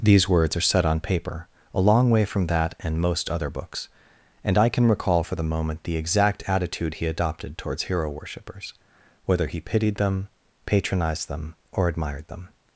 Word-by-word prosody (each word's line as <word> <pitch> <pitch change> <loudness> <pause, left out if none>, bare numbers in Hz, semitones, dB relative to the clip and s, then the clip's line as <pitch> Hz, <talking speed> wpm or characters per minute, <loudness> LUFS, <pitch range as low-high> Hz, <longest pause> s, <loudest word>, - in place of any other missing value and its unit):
These 100 -4 +7
words 85 -5 +3
are - - -1
set - - +4
on 80 0 +2
paper 85 -2 -4 0.3
a - - -1
long 110 +6 +6
way 110 -2 +5
from 95 -3 -1
that 80 -1 0
and 80 0 -3
most 85 0 0
other 85 -4 -2
books, - - -8 0.5
and 95 - +1
I 110 +3 +6
can 120 0 +3
recall 90 -6 +3
for 80 - -5
the 80 - -4
moment 80 0 -3
the 85 -2 -3
exact 100 +6 +2
attitude 90 -4 -1
he 85 - -3
adopted 80 0 -4
towards - - -4
hero 85 -5 -2
worshippers 75 - -11 0.5
whether 90 -3 +2
he 85 - -7
pitied 110 +3 0
them, 100 -1 -1 0.4
patronized 90 -5 0
them, 80 +1 -8 0.2
or 90 -2 +1
admired 75 -2 -5
them. 90 +2 -13
85 Hz, 185 wpm, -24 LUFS, 80-100 Hz, 0.5 s, These